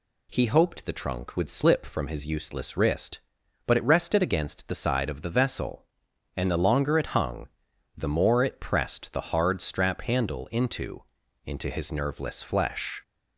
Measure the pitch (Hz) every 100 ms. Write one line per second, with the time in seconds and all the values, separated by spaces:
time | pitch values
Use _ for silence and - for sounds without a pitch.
0 | _ _ _ - 117 143 180 - - -
1 | - 60 - - 78 - 156 - - -
2 | 71 78 73 78 - 69 - 87 107 -
3 | - - _ _ _ _ - 120 123 165
4 | - 208 160 82 73 - - 87 80 67
5 | 69 71 85 104 131 - 62 50 _ _
6 | _ _ _ - 92 85 92 127 143 156
7 | - - 67 57 57 _ _ _ _ -
8 | 73 78 98 120 131 - - 92 - -
9 | - - - 82 87 92 - - 95 90
10 | - 127 110 67 67 117 127 - - 92
11 | _ _ _ _ - 69 69 82 76 76
12 | 73 - 65 - - 98 78 - - -
13 | _ _ _